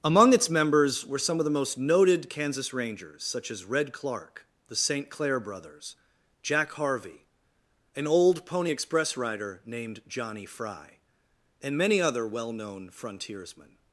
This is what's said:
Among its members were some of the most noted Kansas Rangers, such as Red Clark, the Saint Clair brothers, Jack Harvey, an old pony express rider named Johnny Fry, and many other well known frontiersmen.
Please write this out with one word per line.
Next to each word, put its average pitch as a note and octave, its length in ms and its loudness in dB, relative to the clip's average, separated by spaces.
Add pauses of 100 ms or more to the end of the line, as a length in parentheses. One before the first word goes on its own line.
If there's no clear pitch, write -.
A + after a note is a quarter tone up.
Among G3+ 300 8
its A3 160 4
members D3+ 560 4
were C3+ 140 -6
some E3 180 0
of D#3+ 80 2
the D3+ 60 0
most C#3 260 -2
noted E3+ 500 4
Kansas C#3 460 -6
Rangers, G2+ 500 -8
such - 280 -6
as F#2+ 140 -10
Red C3 280 -2
Clark, - 540 -10 (200)
the A#2+ 80 -14
Saint C#3+ 360 -2
Clair C#3 280 0
brothers, F#2 560 -12 (460)
Jack D3+ 300 0
Harvey, C3 560 -6 (680)
an D3 120 -6
old F3 360 6
pony F3 280 -2
express D#3 480 -2
rider G#2 480 -6
named A2+ 420 -10
Johnny A2 380 -10
Fry, F#2 540 -12 (640)
and C#3+ 160 -6
many G3 240 4
other B2 240 2
well A#2 280 -6
known G2+ 380 -10
frontiersmen. F#2+ 880 -14 (140)